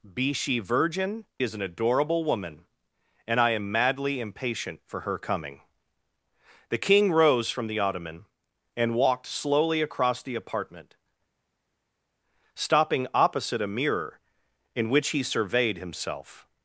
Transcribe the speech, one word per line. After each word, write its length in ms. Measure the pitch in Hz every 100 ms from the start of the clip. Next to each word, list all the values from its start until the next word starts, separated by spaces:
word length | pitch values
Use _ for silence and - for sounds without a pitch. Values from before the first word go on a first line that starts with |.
be 320 | 104 90 131
she 260 | 139 - 120
virgin 640 | 95 123 165 170 190 220 - _
is 140 | 120
an 60 | 104
adorable 640 | 95 87 113 127 151 165
woman; 420 | 156 113 90 76 _ _ _ _ _ _ -
and 140 | 117
I 100 | 120
am 200 | 110 101
madly 480 | 110 127 135 139 139
impatient 640 | 107 - 127 110 - 80
for 160 | _ 95
her 160 | 101 95
coming." 440 | - 95 73 69 _ _ _ _ _ _ _ _ _ - _
The 80 | 117
King 340 | - 202 208
rose 380 | 160 160 123 113
from 180 | - 110
the 120 | 107
ottoman, 460 | 98 92 82 82 - _ _ _ _
and 180 | - 117
walked 320 | 117 135 123
slowly 560 | - - 147 143 165 160
across 400 | 156 - 127 120
the 140 | -
apartment, 600 | 117 - 110 - 87 73 _ _ _ _ _ _ _ _ _ _ _ _ _ _ _ _
stopping 520 | - - 151 151 139 127
opposite 460 | 123 170 139 - 117
a 80 | 101
mirror 520 | 107 147 101 76 - _ _ _ _ _
in 140 | 127 113
which 220 | 139 -
he 120 | 147
surveyed 540 | 123 117 98 120 120 92
himself. 720 | 90 87 - 71 - - _ _